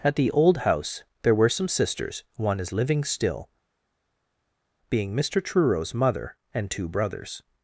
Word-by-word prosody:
At 145 0 +3
the 140 -4 +2
Old 165 +4 +6
House 75 - -1 0.2
there 115 - +5
were 110 +1 +6
some 190 +9 0
sisters 175 - -1
one 100 -3 -1
is 90 -1 -6
living 145 +6 +1
still, - - -2 1.4
being 105 -3 -1
Mister 145 +8 0
Truro's 145 - +1
mother 125 -1 -1 0.2
and 100 -2 -4
two 95 -4 -3
brothers. 85 - -5
120 Hz, 150 wpm, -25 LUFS, 100-150 Hz, 1.4 s, Old